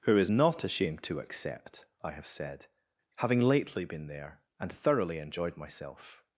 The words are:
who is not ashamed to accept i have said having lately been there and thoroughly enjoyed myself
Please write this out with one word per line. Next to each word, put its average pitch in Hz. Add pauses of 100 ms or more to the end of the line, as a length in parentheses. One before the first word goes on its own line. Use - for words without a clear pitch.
who 107
is 98
not 151
ashamed 80
to 78
accept - (180)
i 82
have -
said 71 (500)
having 123
lately 123
been 80
there 73 (160)
and 90
thoroughly 92
enjoyed 76
myself - (160)